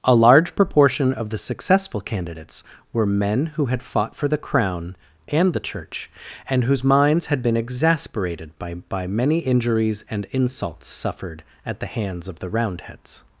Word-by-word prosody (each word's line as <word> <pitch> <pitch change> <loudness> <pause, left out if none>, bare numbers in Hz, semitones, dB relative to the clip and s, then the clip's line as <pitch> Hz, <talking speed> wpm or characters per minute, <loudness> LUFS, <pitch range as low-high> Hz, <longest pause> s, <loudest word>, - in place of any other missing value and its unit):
A 125 - +6
large 125 +9 +7
proportion 140 -8 +4
of 115 -4 -6
the 110 - -4
successful 190 - +1
candidates 85 -6 -7 0.3
were 115 -2 +1
men 100 +9 0
who 150 -3 -1
had 125 0 -2
fought 105 +2 -2
for 145 - -1
the 150 +1 0
Crown 90 - -2 0.3
and 175 +4 +2
the - - -1
Church, - - -8 0.4
and 130 -2 +2
whose 135 +1 +1
minds 145 +5 +4
had 145 -5 -1
been 120 -2 +2
exasperated 115 - -1
by 85 +1 -8
by 90 +2 -6
many 125 - +1
injuries 115 -6 +1
and 100 -2 -4
insults 130 -1 -1
suffered 80 -4 -4 0.2
at - - -7
the - - -4
hands 95 -6 -5
of 85 -4 -10
the 90 - -7
Roundheads. 110 -4 -5
115 Hz, 165 wpm, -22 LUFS, 95-140 Hz, 0.4 s, large